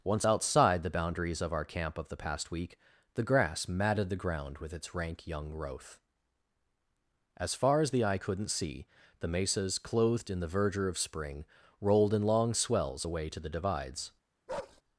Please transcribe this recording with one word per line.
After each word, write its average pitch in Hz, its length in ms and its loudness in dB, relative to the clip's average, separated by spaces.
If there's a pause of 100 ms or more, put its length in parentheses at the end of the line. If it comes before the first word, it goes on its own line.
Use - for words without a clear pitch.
Once 104 220 2
outside 107 600 4
the 87 80 -2
boundaries 85 500 -2
of 85 120 -2
our 78 120 -2
camp 80 340 -4
of 80 100 -8
the 78 80 -8
past - 340 -6
week, 87 280 -6 (360)
the - 80 0
grass 110 440 2
matted 101 420 0
the 98 60 -2
ground 80 440 -4
with 82 140 -10
its - 220 -12
rank 82 320 -4
young 76 240 -6
growth. 76 480 -10 (1400)
As - 180 -2
far 143 260 4
as 139 100 2
the 123 140 2
eye 98 140 2
couldn't 95 340 -4
see, 69 360 -4 (340)
the - 80 -4
mesas, 95 500 0
clothed 113 500 2
in 92 120 -4
the 85 60 -2
verdure 98 420 0
of 87 100 -4
spring, 76 460 -6 (360)
rolled 101 320 6
in 107 100 4
long 113 300 4
swells 85 540 0
away 80 260 -2
to - 100 -8
the 78 100 -8
divides. 78 640 -4 (880)